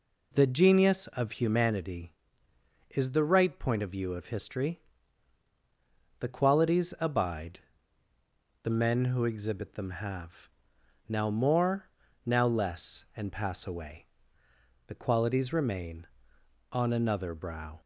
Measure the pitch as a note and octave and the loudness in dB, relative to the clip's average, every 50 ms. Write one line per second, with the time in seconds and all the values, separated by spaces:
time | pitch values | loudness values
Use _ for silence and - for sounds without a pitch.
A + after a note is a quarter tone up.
0 | _ _ _ _ _ _ - C#3 C#3 C3 B2+ D3 F3+ F#3+ F#3+ F#3+ F#3+ F#3+ F#3+ - | _ _ _ _ _ _ 4 4 4 4 6 6 6 6 8 6 6 4 2 0
1 | - - - B2+ A#2+ G#2+ - - A#2+ A2 G#2+ A#2 A#2 A2+ G#2+ G2 E2+ F#2+ F2+ F2 | -4 -8 -4 -4 -4 -4 -2 -2 0 2 4 4 2 2 2 -2 -4 -6 -8 -8
2 | E2+ E2+ _ _ _ _ _ _ _ _ _ _ _ _ _ _ _ _ - C#3+ | -10 -12 _ _ _ _ _ _ _ _ _ _ _ _ _ _ _ _ -2 -2
3 | C3 C3 C3 D#3 D3+ D3+ F3+ F#3+ F#3 F3+ - _ - C#3+ A#2 G#2 G#2 F#2 F#2+ F#2+ | -2 2 2 0 2 4 4 4 4 4 0 _ -2 0 0 0 -2 -4 -4 -6
4 | F#2+ F2+ F2+ F2 - - A#2 G2+ - - - B2+ C3+ D#3 E3+ _ _ _ _ _ | -4 -4 -4 -6 -6 -6 -6 -6 -6 -6 -4 -2 -2 -2 -4 _ _ _ _ _
5 | _ _ _ _ _ _ _ _ _ _ _ _ _ _ _ _ _ _ _ _ | _ _ _ _ _ _ _ _ _ _ _ _ _ _ _ _ _ _ _ _
6 | _ _ _ _ - B2 - - C#3 C#3 C#3+ D#3 E3 D#3+ E3+ F3+ E3+ E3+ - - | _ _ _ _ -8 -8 -2 2 4 4 6 6 4 4 2 0 -2 -4 -4 -4
7 | E3 D#3+ C#3 A#2+ F#2 F2 E2 D#2 D#2+ E2+ F2 - _ _ _ _ _ _ _ _ | -4 -2 0 0 0 0 -2 -6 -8 -10 -14 -18 _ _ _ _ _ _ _ _
8 | _ _ _ _ _ _ _ _ _ _ _ _ _ A#2 A2+ A2+ A#2 A#2 A#2+ B2 | _ _ _ _ _ _ _ _ _ _ _ _ _ -2 0 2 2 2 2 2
9 | B2+ B2+ B2+ B2+ A#2+ A#2+ A2+ G#2+ G2+ G#2+ G#2 F#2 G#2 - _ - G2 F#2 F2+ F2 | 2 0 0 0 0 0 -2 -2 -4 -4 -4 -4 -6 -8 _ -8 -6 -6 -6 -6
10 | G#2+ G2+ F#2+ F2+ E2+ E2+ - - - _ _ _ _ _ _ _ _ _ _ _ | -6 -6 -6 -6 -10 -12 -16 -20 -20 _ _ _ _ _ _ _ _ _ _ _
11 | _ - A2 G#2+ G#2+ G#2+ G#2 A2 C3 C#3 D#3 E3+ F3 F#3 F#3+ G3 - _ _ _ | _ -4 -2 -2 0 0 0 0 2 2 4 4 2 0 -2 -4 -8 _ _ _
12 | _ _ _ _ _ A#2+ A#2+ B2 B2 A#2+ A#2 A2+ G2+ F2+ F2 - - - - - | _ _ _ _ _ 0 2 2 4 2 2 2 0 -2 -4 -8 -10 -10 -10 -12
13 | - _ _ A2+ G#2 G2 - - G#2+ F#2+ F2+ - - G2 F2 E2+ D2+ D2 D2+ D#2 | -14 _ _ -8 -8 -8 -6 -4 -4 -4 -4 -6 -8 -8 -8 -8 -10 -10 -14 -18
14 | - _ _ _ _ _ _ _ _ _ _ _ _ _ _ _ _ - G#2 _ | -20 _ _ _ _ _ _ _ _ _ _ _ _ _ _ _ _ -16 -16 _
15 | - - A#2 A#2 A2+ A#2 B2 C3 C3 B2+ D#3 E3 C#3+ A#2+ G2 F2+ F2 E2 E2 E2 | -2 0 2 2 2 2 2 0 0 0 -2 0 0 0 -2 -2 -6 -8 -10 -12
16 | E2+ - - - - _ _ _ _ _ _ _ _ _ - B2 A#2+ A#2+ A#2+ A#2 | -16 -18 -20 -20 -20 _ _ _ _ _ _ _ _ _ -4 -2 0 0 0 0
17 | A#2 A2+ G#2 F#2+ F#2 F2 E2 D#2+ F2 E2+ E2 D#2 D#2 D#2 D#2+ E2+ _ | 2 0 0 -2 -2 -6 -6 -6 -8 -8 -8 -8 -10 -12 -12 -14 _